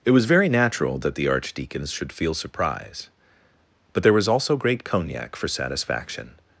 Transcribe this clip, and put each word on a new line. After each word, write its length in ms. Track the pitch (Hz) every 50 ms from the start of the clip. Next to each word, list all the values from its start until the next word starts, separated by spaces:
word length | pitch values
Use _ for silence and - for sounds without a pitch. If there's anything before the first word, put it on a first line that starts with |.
| _
It 80 | 117
was 140 | 127 127 113
very 240 | 113 170 185 202 175
natural 480 | 120 120 123 117 - - 67 65 67
that 160 | 67 - 73 69
the 140 | - 71
archdeacons 640 | 69 67 67 - - - - 65 - - 67 71 71
should 200 | - - - 69
feel 220 | - - 87 80 80
surprise. 760 | - - - - - 90 78 60 - - - - - - _ _ _ _ _ _ _ _ _ _ _ _ _ _ _ _ _ _
But 80 | 98
there 120 | - 110 104
was 140 | 107 98
also 300 | 110 113 131 - - 151
great 260 | 135 - 123 127 117 -
cognac 520 | - - 95 85 71 62 60 60 - -
for 120 | - -
satisfaction. 960 | 73 - - 67 64 69 - - - 62 60 - - - - 53 - - _ _ _ _ _